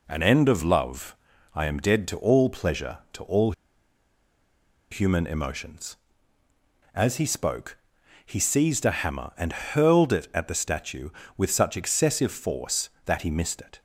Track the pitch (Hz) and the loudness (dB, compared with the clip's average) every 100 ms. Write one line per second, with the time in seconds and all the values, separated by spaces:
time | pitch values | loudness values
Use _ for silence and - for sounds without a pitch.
0 | - 73 85 139 135 101 82 85 64 64 | -8 0 4 6 6 4 4 2 2 -10
1 | - - _ _ _ - 78 73 80 110 | -16 -20 _ _ _ -4 -2 -2 2 2
2 | 90 - 110 131 131 - 87 78 64 58 | 0 -4 2 4 4 0 -2 -2 -8 -12
3 | _ - - 98 110 - _ _ _ _ | _ -18 -2 2 2 -2 _ _ _ _
4 | _ _ _ _ _ _ _ _ _ - | _ _ _ _ _ _ _ _ _ 0
5 | 98 87 82 78 69 71 - 80 - - | 2 2 0 -2 -4 -6 -12 -14 -16 -16
6 | _ _ _ _ _ _ _ _ _ 90 | _ _ _ _ _ _ _ _ _ -2
7 | 120 - 151 - 80 60 - - _ _ | 0 0 -4 -2 -2 -4 -12 -20 _ _
8 | _ - - 101 - 143 160 135 117 - | _ -20 -8 -4 0 2 2 2 -2 0
9 | 82 69 62 - 85 - - 151 156 170 | -4 -6 -12 -6 -6 -4 -4 2 6 6
10 | 156 87 - 85 82 85 - 78 - 67 | 6 2 0 -6 -4 -6 -2 -4 -6 -12
11 | 71 - - - 95 - 104 101 - - | -12 -14 -18 -2 -2 2 0 0 -4 0
12 | 156 - 123 - - 67 62 - - _ | 0 2 -2 -2 -6 -6 -4 -6 -6 _
13 | - 82 85 78 82 - - - | -4 -2 -2 -2 -4 -6 -14 -20